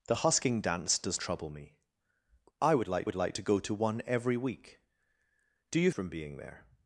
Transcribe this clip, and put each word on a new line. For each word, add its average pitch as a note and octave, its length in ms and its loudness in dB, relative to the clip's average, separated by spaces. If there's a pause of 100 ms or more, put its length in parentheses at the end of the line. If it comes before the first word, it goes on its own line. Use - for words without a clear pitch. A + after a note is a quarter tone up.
The A#2+ 80 2
husking B2 460 2
dance E2+ 360 0
does - 240 -4
trouble E2+ 320 -4
me. D2 280 -16 (800)
I D3+ 160 6
would G#2+ 120 0
like F2+ 200 0
would G2+ 120 -2
like F#2 200 0
to G#2 80 -8
go G2+ 160 4
to G#2+ 160 -4
one A2 320 -2
every B2 320 0
week. - 400 -8 (920)
Do D#3+ 80 2
you F3+ 120 6
from F#2 200 -2
being D2+ 280 -8
there?" - 300 -14 (180)